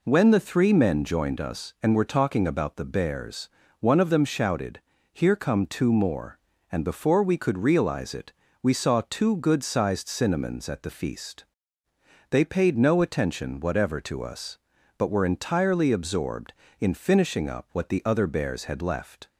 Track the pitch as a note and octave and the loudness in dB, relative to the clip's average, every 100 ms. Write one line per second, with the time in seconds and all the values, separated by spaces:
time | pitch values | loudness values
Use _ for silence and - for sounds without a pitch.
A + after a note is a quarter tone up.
0 | - D3+ A3 G#3+ - F3 G3 G3 A2 D2+ | 4 6 6 6 2 2 4 6 6 2
1 | D2 E2 C#2+ C2+ C2 - - _ A2 A2 | 0 -2 -2 -4 -8 -10 -14 _ 2 2
2 | G#2+ C#3 C#3 A#2 F2 C#2+ D2 - C#2 F#2 | 2 0 0 0 0 -2 -6 -6 -6 -2
3 | E2+ C#2 A1+ - - _ _ _ A2 D3+ | -2 -4 -10 -14 -16 _ _ _ 2 2
4 | F3+ D#3+ C#3+ - G#2+ E2 B1+ - _ _ | 2 2 0 0 -2 -2 -6 -12 _ _
5 | _ - E3+ G3+ - G#2 G2 - B2 A2+ | _ 0 0 2 0 0 -2 0 2 2
6 | F#2+ C2+ A#1 - _ _ _ E2+ D#2 - | 2 -2 -10 -18 _ _ _ -4 -4 -2
7 | D3+ F3+ F#3+ E3+ - F#2 A2+ E3+ F#2+ C#2 | 0 2 2 0 -2 -2 0 2 0 -4
8 | B1+ A#1+ - _ _ _ B2+ C3 D3 A#2+ | -8 -12 -14 _ _ _ -2 0 2 0
9 | - - G#3+ G3 D#3 D#3 - B2+ G2+ F#2+ | -2 -2 0 0 0 0 0 -2 0 -2
10 | - - A#2 D#2+ A#1+ A#1+ - C#2+ - - | -6 -2 0 0 -4 -8 -10 -10 -10 -8
11 | D#2+ - - - _ _ _ _ _ _ | -8 -8 -16 -18 _ _ _ _ _ _
12 | _ _ _ C3 D#3+ F#3+ F#3 A#2+ C3+ F3 | _ _ _ 0 0 2 2 4 4 4
13 | F3 - F#2 - C2 C#2 E2 F2+ G2 D2+ | 2 0 -2 -2 -8 -4 -2 0 0 -2
14 | - C#2 A#1+ A#1+ - - _ _ _ _ | -6 -8 -8 -10 -14 -16 _ _ _ _
15 | F#2 G2+ F2+ F2+ - E3+ F#3+ F3+ D3+ G#2 | -2 2 2 0 -2 0 0 2 2 0
16 | E2 F#2+ C2+ A1+ A1+ _ _ _ G2 E2+ | -2 -4 -4 -8 -12 _ _ _ -2 0
17 | - G3 F3 G2+ C#2+ B1 - F2 E2 F#2+ | 2 2 2 -2 -4 -8 -6 -6 -2 -2
18 | A2 A2+ F#2 D#2 C#2 B1+ - D2 F2 C2+ | 0 0 0 -2 -4 -6 -8 -6 -4 -6
19 | - - - | -8 -20 -20